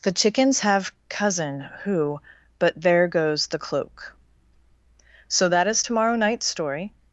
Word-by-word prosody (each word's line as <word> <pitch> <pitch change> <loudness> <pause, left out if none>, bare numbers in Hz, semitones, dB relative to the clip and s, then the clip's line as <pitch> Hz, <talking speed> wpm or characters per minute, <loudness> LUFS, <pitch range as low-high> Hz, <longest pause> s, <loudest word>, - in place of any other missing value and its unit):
The 195 - +1
chickens 260 +8 +3
have 195 -2 +1 0.2
cousin 165 -9 -2 0.2
who 155 -7 -2 0.4
but 170 -1 +3
there 175 +2 +4
goes 155 -4 0
the - - -5
cloak - - -7 1.1
so 185 - +3
that 175 0 +3
is 220 +1 +3
tomorrow 230 0 +1
night's 225 +1 0
story. 165 +5 -4
180 Hz, 135 wpm, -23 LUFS, 165-210 Hz, 1.1 s, there